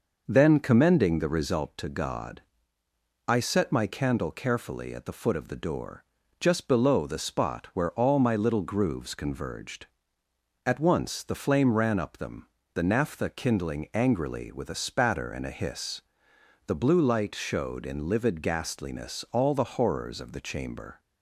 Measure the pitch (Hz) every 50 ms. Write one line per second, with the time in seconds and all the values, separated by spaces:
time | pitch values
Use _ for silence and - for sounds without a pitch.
0 | _ _ _ _ _ - 104 131 143 156 156 143 - - 120 113 147 175 185 151
1 | 107 87 82 80 78 73 76 82 73 - 90 78 71 - _ - - 73 69 -
2 | 78 65 62 57 57 58 - - _ _ _ _ _ _ _ _ _ _ _ _
3 | _ _ _ _ _ - 117 123 113 - - 180 180 - 165 120 107 95 - -
4 | 135 127 123 101 92 78 - - - 131 120 117 - - 67 60 62 62 60 62
5 | - - 87 - - 120 98 78 64 - 71 62 - 82 73 64 58 50 50 -
6 | _ _ _ _ _ _ _ _ - 170 175 - - - 123 117 120 143 139 95
7 | 76 69 76 78 - - _ - 120 76 60 58 - - _ 95 87 85 - -
8 | 120 135 143 143 127 120 113 104 104 117 113 107 85 - 98 101 104 85 65 62
9 | 64 - - - - 71 69 65 67 64 58 55 57 - - - - _ _ _
10 | _ _ _ _ _ _ _ _ _ _ _ _ _ 123 123 - 151 175 165 101
11 | 64 - - - - - - - - - 139 139 139 127 110 110 110 113 107 95
12 | 76 - - - 71 58 57 58 - _ _ _ _ _ _ 90 85 90 107 127
13 | 151 - - - 110 85 _ - - 131 113 98 87 82 73 73 76 - - 107
14 | 120 131 120 87 76 65 62 60 58 57 - 67 69 - 87 - - - _ -
15 | 123 117 98 73 60 58 53 65 65 67 67 - 95 69 - - - - - -
16 | _ _ _ _ _ _ _ _ _ _ _ _ _ - 95 76 120 131 175 180
17 | 151 123 117 110 104 98 - - - - - 87 71 62 64 62 57 65 69 73
18 | 73 80 104 117 117 117 87 80 76 90 82 82 80 - - - - 69 65 64
19 | 60 - - - - _ - 117 131 143 147 135 120 - - - 123 104 76 64
20 | 58 60 58 - 64 60 - 69 - - - 73 65 62 60 57 52 53 - _
21 | _ _ _ _